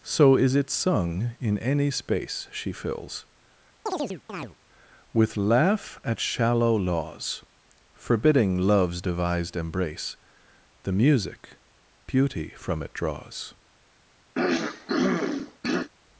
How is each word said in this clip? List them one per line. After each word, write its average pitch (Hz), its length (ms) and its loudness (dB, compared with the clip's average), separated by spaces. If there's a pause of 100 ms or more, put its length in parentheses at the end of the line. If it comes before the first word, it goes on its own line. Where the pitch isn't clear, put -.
So 139 320 6
is 131 200 4
it 139 160 0
sung 110 680 0
in 107 200 0
any 143 320 0
space - 600 -4
She - 200 -6
fills, - 560 -8 (1900)
with 110 240 2
laugh 127 680 2
at 117 160 -4
shallow 117 560 2
laws 87 680 -2 (500)
Forbidding 113 640 2
love's 90 420 2
devised 87 560 -2
embrace, 82 600 -4 (640)
The 98 100 -4
music 110 640 0 (500)
Beauty 127 440 0
from 80 320 -4
it 82 100 -8
draws. - 640 -6 (2750)